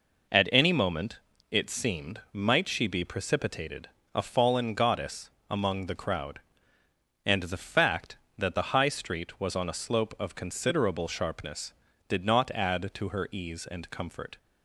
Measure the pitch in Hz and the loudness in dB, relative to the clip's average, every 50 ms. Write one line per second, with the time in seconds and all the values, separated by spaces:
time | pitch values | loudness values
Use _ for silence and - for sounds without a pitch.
0 | _ _ _ _ _ _ - 98 98 - - 127 147 180 180 143 101 90 82 80 | _ _ _ _ _ _ 4 6 6 8 6 6 6 6 4 4 4 4 2 0
1 | 95 113 - - _ _ _ _ _ _ - 104 - - - - - 120 90 78 | -2 -4 -6 -12 _ _ _ _ _ _ 0 0 0 0 -6 -2 -2 -2 -2 -2
2 | 71 76 110 - - _ - 104 101 110 123 156 190 - - - 127 101 92 90 | -6 -10 -10 -12 -14 _ -6 0 2 4 4 4 2 0 -2 -2 -2 0 0 -2
3 | 87 - - - - - - - - 107 - - 82 73 71 67 - - _ _ | -2 -2 -4 -8 -2 0 0 0 0 -4 -6 -6 -8 -8 -8 -12 -12 -16 _ _
4 | _ _ _ - - - - 127 120 123 123 123 120 113 104 113 117 120 104 - | _ _ _ -4 -4 0 2 4 4 6 4 2 0 -2 2 2 4 4 4 0
5 | 71 71 - - - - _ _ _ _ - 104 101 98 95 95 95 87 90 - | -2 -8 -8 -12 -14 -18 _ _ _ _ -2 0 0 0 0 -2 -4 -6 -8 -6
6 | - - 95 80 69 71 73 - _ _ _ _ _ _ _ _ _ _ _ _ | -2 -2 -2 -2 -4 -8 -10 -14 _ _ _ _ _ _ _ _ _ _ _ _
7 | _ _ _ _ _ 98 101 95 90 82 92 - - - - 170 170 127 - 113 | _ _ _ _ _ 2 2 2 2 -4 -6 -6 -8 0 2 4 4 4 2 -2
8 | - - - - _ _ _ - 95 92 - 98 - - - 135 135 143 - - | -6 -10 -20 -20 _ _ _ -2 -2 0 0 0 -2 2 2 4 4 2 0 -4
9 | - - 92 82 87 - - _ 98 92 - 92 90 87 85 - - - 117 113 | -6 -6 -6 -6 -6 -8 -6 _ -4 -2 0 -2 -2 -2 -4 -6 -4 0 2 0
10 | 110 - - - 104 90 - - 101 90 - - - 127 160 165 120 98 85 87 | 0 0 -4 -6 -6 -6 -6 -8 -8 -6 -6 0 0 0 2 4 2 2 2 0
11 | 85 82 - - - 82 80 - - 78 73 - - - _ _ _ _ _ _ | -4 -4 -2 -2 -2 -2 -2 -6 -10 -10 -8 -8 -10 -12 _ _ _ _ _ _
12 | _ _ 104 92 90 107 113 123 127 - - - 98 92 92 90 92 95 _ - | _ _ -2 0 4 4 4 4 4 2 -2 -2 0 0 0 0 -2 -6 _ -6
13 | 104 92 101 101 90 - - 98 87 85 82 82 - - 90 87 80 - - - | -6 -4 -2 -4 -4 -4 -6 -6 -6 -6 -8 -8 -10 -10 -10 -10 -10 -10 -8 -8
14 | 90 85 - - - - - - _ _ _ _ | -8 -8 -8 -10 -12 -12 -14 -18 _ _ _ _